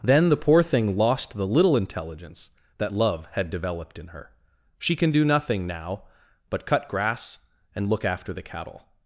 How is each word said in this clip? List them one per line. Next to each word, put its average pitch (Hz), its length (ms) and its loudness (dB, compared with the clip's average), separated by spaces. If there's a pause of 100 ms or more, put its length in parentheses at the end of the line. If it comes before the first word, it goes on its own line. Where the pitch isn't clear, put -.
Then 147 260 6
the 151 80 6
poor 160 260 6
thing 110 340 2
lost 113 380 0
the 101 120 -2
little 151 300 4
intelligence 82 760 -6 (260)
that 104 160 -4
love 101 420 0
had 90 180 -4
developed 85 480 -6
in 78 100 -14
her; - 240 -18 (460)
she - 160 -2
can 160 160 2
do 151 140 4
nothing 127 420 0
now 87 380 -8 (460)
but - 160 -4
cut - 220 -2
grass 107 500 -4 (360)
and 101 140 -4
look 104 160 -2
after 90 280 -4
the 87 100 -10
cattle. - 460 -14 (160)